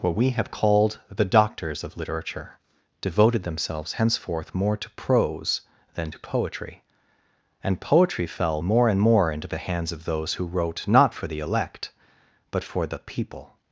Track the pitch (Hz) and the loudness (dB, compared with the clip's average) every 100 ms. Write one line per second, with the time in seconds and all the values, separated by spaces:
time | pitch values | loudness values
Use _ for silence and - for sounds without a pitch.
0 | 90 87 131 117 - - 107 104 107 - | 0 2 2 0 -4 0 2 4 2 -2
1 | _ 98 95 113 107 - 80 76 80 - | _ -2 4 6 4 -2 -6 -6 -8 -8
2 | 80 80 - - 78 - _ _ _ _ | -6 -6 -6 -12 -14 -20 _ _ _ _
3 | 98 87 110 113 87 82 - 78 78 - | -2 4 4 4 -2 -6 -6 -6 -6 0
4 | 113 - - 82 80 92 101 107 - - | 0 0 -4 -6 -4 -2 0 -2 -6 -10
5 | - 127 80 78 85 - _ _ _ - | 2 2 2 -2 -6 -6 _ _ _ -6
6 | 82 - - 127 90 - - - _ _ | -6 -8 -4 -2 -2 -6 -12 -14 _ _
7 | _ _ _ _ _ _ 98 92 - 151 | _ _ _ _ _ _ -2 -2 4 4
8 | 180 - 85 - 87 78 87 117 120 98 | 4 0 -6 -2 -2 0 2 4 4 4
9 | 110 110 85 76 - 80 - 87 82 78 | 6 6 4 0 -6 -6 -4 -4 -4 -6
10 | 82 80 78 - 87 90 85 - - 117 | -4 -2 -2 -4 -4 -2 -2 -4 4 4
11 | 139 - 82 78 76 110 90 - - _ | 4 0 -6 -4 -2 -2 -4 -8 -16 _
12 | _ _ _ _ _ 92 - 92 80 76 | _ _ _ _ _ -6 -4 -4 -4 -6
13 | - - 107 69 - _ _ | -6 -6 -6 -8 -16 _ _